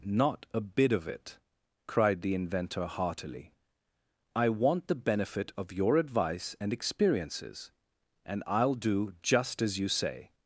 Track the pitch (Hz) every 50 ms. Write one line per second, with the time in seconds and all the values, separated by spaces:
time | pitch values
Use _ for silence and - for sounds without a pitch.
0 | 82 101 101 110 135 151 - - - _ - 113 104 98 - - 135 127 117 92
1 | 80 80 60 - _ - - _ _ _ _ _ _ _ _ _ _ - - 120
2 | 110 104 98 87 90 98 95 92 92 85 95 92 90 90 - 98 87 85 - -
3 | 92 87 82 - - 76 62 64 73 - _ _ _ _ _ _ _ _ _ _
4 | _ _ _ _ _ _ _ 117 120 117 110 104 120 135 170 185 - - 175 127
5 | 107 117 107 104 98 - - 104 98 - - - 95 87 92 92 95 104 135 160
6 | 160 139 120 113 87 80 82 90 - - - _ 104 104 120 - - - - -
7 | 208 196 147 95 80 - - - - 53 - - - - _ _ _ _ _ _
8 | _ _ _ _ _ - 101 104 - - 98 110 123 139 135 120 110 110 101 98
9 | 104 101 90 - - - 143 120 123 - - - 117 107 95 95 98 95 - -
10 | - 78 64 64 - _ _ _ _